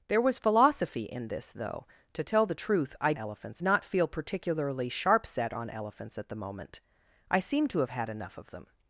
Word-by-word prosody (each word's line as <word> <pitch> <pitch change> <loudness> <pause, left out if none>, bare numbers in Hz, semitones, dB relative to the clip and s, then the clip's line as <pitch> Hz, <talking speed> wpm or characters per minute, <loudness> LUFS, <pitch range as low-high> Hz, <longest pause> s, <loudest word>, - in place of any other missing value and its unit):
There 215 +2 +4
was 260 0 +3
philosophy 220 - +5
in 120 +2 -8
this, - - -4
though, - - -8 0.3
to 160 -1 -4
tell 220 +5 +4
the - - -4
truth, 180 -11 0
I 150 +1 +3
elephants 110 +5 -9
not 195 +3 +3
feel 180 -4 +1
particularly 155 -6 -3
sharp 225 - +3
set 115 -2 -1
on 115 -1 -6
elephants 105 0 -9
at 105 - -9
the - - -9
moment. 100 -1 -8 0.5
I 185 - +4
seemed 285 +10 +3
to 170 - -1
have 130 -4 0
had 115 -3 -4
enough 110 -1 -10
of - - -15
them. - - -15
150 Hz, 200 wpm, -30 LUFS, -, 0.5 s, philosophy